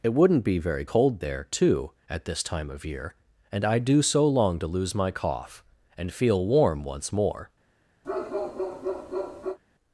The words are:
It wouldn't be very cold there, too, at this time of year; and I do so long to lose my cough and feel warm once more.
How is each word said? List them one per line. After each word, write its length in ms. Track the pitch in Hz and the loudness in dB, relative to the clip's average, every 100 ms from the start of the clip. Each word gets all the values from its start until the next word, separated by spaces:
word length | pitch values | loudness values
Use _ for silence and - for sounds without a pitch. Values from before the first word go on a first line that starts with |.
It 100 | 117 | 2
wouldn't 300 | 123 185 160 | 4 6 6
be 140 | 104 90 | 4 0
very 280 | 82 71 | 0 -4
cold 380 | 73 113 135 101 | 0 2 2 0
there, 240 | 73 67 73 | -6 -6 -8
too, 420 | - 180 76 65 _ _ | 0 2 2 -2 _ _
at 140 | 85 | -8
this 180 | - 85 | -6 -6
time 280 | - 85 73 | -4 -6 -6
of 140 | 69 | -8
year; 300 | 78 67 73 _ _ _ _ | -10 -8 -10 _ _ _ _
and 140 | 101 | -2
I 140 | 104 117 | 2 2
do 240 | 120 143 | 4 4
so 260 | 143 147 151 | 4 4 4
long 300 | 135 101 85 | 4 2 2
to 80 | 80 | -2
lose 280 | 90 92 | -2 -2
my 160 | 101 95 | 0 -2
cough 540 | - 85 62 - - _ _ _ - | -2 -4 -4 -10 -20 _ _ _ -10
and 160 | 87 | -10
feel 340 | - 123 95 92 | 0 2 2 4
warm 380 | 143 120 76 | 4 4 0
once 280 | 69 69 - | -6 -8 -4
more. 380 | 101 101 - - _ _ _ _ _ - 381 - - 202 - 185 - 185 185 - 185 185 - 185 185 _ _ _ | -2 0 -2 -14 _ _ _ _ _ -8 -6 -4 -6 -6 -6 -8 -6 -8 -8 -8 -6 -6 -8 -10 -10 _ _ _